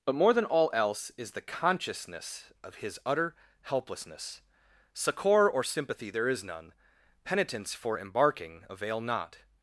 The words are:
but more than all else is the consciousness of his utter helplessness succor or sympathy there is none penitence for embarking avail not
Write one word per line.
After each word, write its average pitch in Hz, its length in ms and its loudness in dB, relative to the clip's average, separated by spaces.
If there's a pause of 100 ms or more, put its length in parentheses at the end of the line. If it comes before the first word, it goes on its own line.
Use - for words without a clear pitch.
but 135 100 2
more 190 180 6
than 226 120 4
all 160 280 4
else 104 440 0
is 113 140 -8
the 101 100 -8
consciousness - 1080 -4 (120)
of 92 120 -14
his - 300 -8
utter 160 300 0 (280)
helplessness - 800 -6 (520)
succor 202 560 4
or - 140 2
sympathy 127 460 -6
there 113 180 0
is 127 160 0
none 82 300 -12 (500)
penitence 175 500 -2
for 110 260 -4
embarking 95 680 0
avail 104 340 -6
not 113 380 -6 (240)